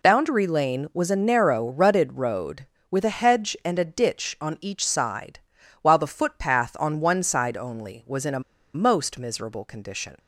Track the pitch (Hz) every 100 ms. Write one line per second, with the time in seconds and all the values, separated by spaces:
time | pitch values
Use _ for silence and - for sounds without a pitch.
0 | 180 226 320 240 190 156 135 127 147 170
1 | 175 196 214 240 185 117 117 135 196 202
2 | 135 131 123 98 76 78 - _ _ 190
3 | 214 - 240 240 208 - 175 175 170 202
4 | 226 - - - 156 156 196 202 - -
5 | 120 101 - - _ _ - _ 156 160
6 | 147 - 302 _ 160 127 120 - 151 151
7 | 165 185 175 139 123 117 123 113 104 117
8 | - 135 147 135 - _ _ 151 240 196
9 | - - 120 110 113 107 101 113 98 95
10 | - -